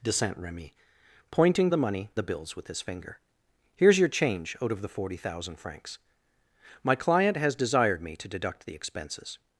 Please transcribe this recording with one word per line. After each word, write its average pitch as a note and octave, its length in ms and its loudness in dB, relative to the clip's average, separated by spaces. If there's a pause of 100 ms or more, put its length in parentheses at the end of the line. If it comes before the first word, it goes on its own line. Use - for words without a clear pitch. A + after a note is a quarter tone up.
de A#2 80 0
Saint G#2 260 -2
Remy, E2+ 360 -12 (560)
pointing F3+ 400 4
the E3+ 100 2
money G#2 400 -2
the G#2 60 -4
bills D#2+ 320 -8
with F2+ 100 -12
his E2 140 -10
finger: - 380 -12 (580)
"Here's F#3+ 220 8
your F3 100 6
change G2+ 520 -2
out A#2 120 -2
of G2 80 -6
the G#2 80 -6
forty F#2 280 -6
thousand E2+ 440 -8
francs; - 380 -12 (840)
my C3 140 4
client F#3 400 4
has D3 180 2
desired A2+ 480 2
me D#2+ 140 -10
to - 100 -14
deduct F#2 380 -6
the - 100 -10
expenses." - 640 -12 (220)